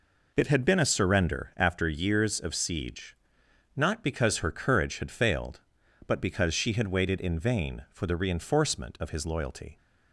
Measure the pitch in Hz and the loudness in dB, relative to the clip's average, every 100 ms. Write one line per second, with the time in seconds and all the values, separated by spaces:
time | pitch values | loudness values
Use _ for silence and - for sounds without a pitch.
0 | _ _ _ - 147 143 127 190 139 - | _ _ _ 0 4 4 4 4 2 4
1 | 92 98 85 73 - - 90 - 82 73 | 4 6 4 0 -8 2 2 2 -2 0
2 | 95 107 107 - 85 - - 82 62 55 | 0 2 0 -2 -4 -4 -4 -4 -6 -10
3 | - _ _ _ _ _ _ - 160 220 | -18 _ _ _ _ _ _ -2 -2 0
4 | - - 113 - 82 - - 117 71 - | -6 0 0 2 -4 -4 2 2 2 -4
5 | 76 - 117 71 60 - _ _ _ _ | -10 0 0 0 -4 -12 _ _ _ _
6 | - 123 95 - 85 - 123 101 101 92 | -4 -2 -2 0 0 0 -2 -2 0 0
7 | 92 95 90 82 104 120 69 60 - - | 0 0 -2 0 0 0 -2 -8 -14 -8
8 | 92 85 95 85 - 147 151 - 60 - | -4 0 0 -2 0 2 2 -2 -8 -10
9 | 82 78 80 80 69 - 76 - _ _ | -8 -6 -4 -4 -4 -8 -16 -18 _ _
10 | _ | _